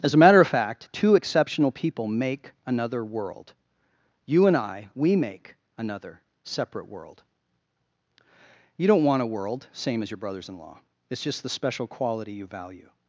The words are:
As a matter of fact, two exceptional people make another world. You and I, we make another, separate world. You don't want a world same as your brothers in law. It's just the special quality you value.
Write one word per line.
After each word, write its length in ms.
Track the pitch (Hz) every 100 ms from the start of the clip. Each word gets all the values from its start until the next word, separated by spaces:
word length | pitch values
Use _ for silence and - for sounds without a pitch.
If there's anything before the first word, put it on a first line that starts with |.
As 120 | 143
a 20 | 151
matter 240 | 170 196
of 60 | 165
fact, 420 | 127 107 117 -
two 240 | - 208
exceptional 580 | 202 - 160 147 - 139
people 360 | - 165 - 110
make 440 | 110 131 139 - _ -
another 380 | 120 117 123
world. 500 | 110 110 95 - - _ _ _ _ _ _ _ -
You 200 | 160 196
and 100 | 156
I, 320 | 104 98 101 127
we 220 | 156 196
make 380 | 117 92 - _ _ -
another, 440 | 113 101 90 82 _ _
separate 460 | - - 127 107 82
world. 360 | 98 78 - _ _ _ _ _ _ _ _ _ _ _ _ - _ _ -
You 100 | 185
don't 160 | 202
want 180 | 147 135
a 40 | 120
world 420 | 107 98 127 -
same 280 | - - 113
as 80 | 104
your 80 | 101
brothers 300 | 101 95 87
in 100 | 92
law. 220 | 80 78 _ _ _
It's 120 | 123
just 220 | 151 -
the 60 | 131
special 360 | - 135 - 120
quality 460 | - 123 113 104
you 140 | 101 95
value. 440 | 98 90 92 _ _